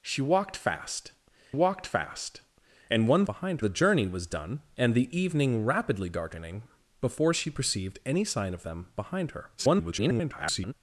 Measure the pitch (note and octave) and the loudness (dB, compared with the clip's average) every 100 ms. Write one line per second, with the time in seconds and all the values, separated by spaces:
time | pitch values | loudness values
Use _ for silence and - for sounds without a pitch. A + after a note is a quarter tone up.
0 | - - C3+ F#3 G3+ - - E2 - - | -4 -2 4 2 2 -4 -2 -2 -6 -10
1 | - _ _ _ _ C#3 F3+ G3 - F#2 | -10 _ _ _ _ 2 2 2 -2 -2
2 | D2 - - - _ _ _ _ - A2+ | -2 -8 -12 -14 _ _ _ _ 0 4
3 | A2+ D#3+ G3 G2+ F#3+ E3 G#2+ F2+ F3+ F#3+ | 6 6 4 0 -4 0 -2 4 4 4
4 | G2 F2+ E2+ D#2+ D#2 C#3+ - - B2 A#2 | 2 -4 -6 -6 -6 -10 -10 0 4 4
5 | B2+ F3 F#3 D#3 C3+ A#2 A2 F#3 - G2+ | 2 0 0 2 2 2 0 0 -2 -2
6 | F2+ F2 E2 E2 E2 G2 - _ _ _ | -2 -4 -8 -10 -10 -12 -14 _ _ _
7 | B2 - D#3+ E3 D#3 D3 B2+ G#2+ F#2+ - | -4 2 2 2 -2 -4 -2 -2 -6 -6
8 | - E3 G3+ - G2 F2+ E2+ E2 F2+ - | -2 0 0 -2 -4 -6 -8 -10 -8 -10
9 | G2+ F#3 E3 D2+ - - - F#3 E2+ - | -6 -4 -4 -8 -16 0 4 4 2 0
10 | B2 A#2+ D#3 - D#2+ - F#2+ - | 2 2 0 -4 -4 -4 -4 -6